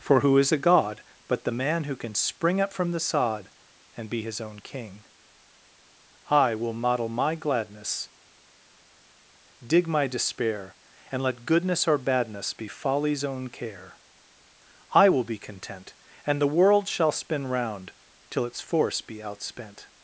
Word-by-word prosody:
For 135 -2 +5
who 135 0 +5
is 140 +2 +4
a 145 -3 +1
god 175 -12 +4 0.2
But - - -1
the - - -1
man 145 +7 -1
who 140 -2 -5
can 115 -3 -9
spring 175 - +1
Up 195 0 0
from 180 -3 -2
the 170 - -2
sod, 115 - 0 0.5
And 110 -2 -9
be 115 -1 -3
his 115 +1 -6
own 105 -2 -10
king? 105 -5 -12 1.3
I 135 -6 +5
will 115 +1 -4
model 120 0 0
my 125 +7 0
gladness, 115 -9 -3 1.6
Dig 170 +7 +4
my 150 -4 +1
despair 110 -5 -2 0.4
And 130 -1 -3
let 125 -2 -2
goodness 170 +3 +3
or 155 -2 +4
badness 125 -6 -1
Be 110 -2 -10
folly's 145 +2 -1
own 130 -2 -5
care! 100 -7 -11 1.0
I 200 - +9
will 130 -9 +4
be 115 -2 -6
content, 95 -2 -13 0.3
And 145 0 +1
the 145 - +4
world 195 +6 +5
shall 160 -5 +2
spin 145 -4 -3
round 110 -7 -4 0.4
Till 120 - -1
its 120 - -7
force 165 -2 0
be 110 - -13
outspent. 105 0 -10
130 Hz, 155 wpm, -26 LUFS, 110-150 Hz, 1.6 s, I